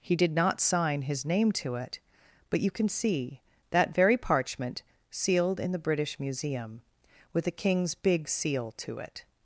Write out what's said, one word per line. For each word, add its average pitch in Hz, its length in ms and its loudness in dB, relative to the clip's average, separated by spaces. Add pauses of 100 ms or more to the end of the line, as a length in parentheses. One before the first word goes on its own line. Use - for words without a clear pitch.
He - 140 2
did 165 180 2
not 165 260 2
sign 156 440 0
his 139 220 -4
name 202 280 2
to 123 220 -4
it, 123 240 -8 (500)
but 170 100 0
you 190 120 2
can 214 180 0
see 135 500 -2 (300)
that 170 240 2
very 196 240 6
parchment 131 640 -2 (300)
sealed 180 480 0
in 180 120 -2
the 180 80 -2
British 151 400 -2
Museum 131 600 -6 (520)
with 170 120 0
the 175 60 0
King's 180 440 0
big 165 320 2
seal 127 500 -2
to 117 200 -8
it. - 260 -14 (220)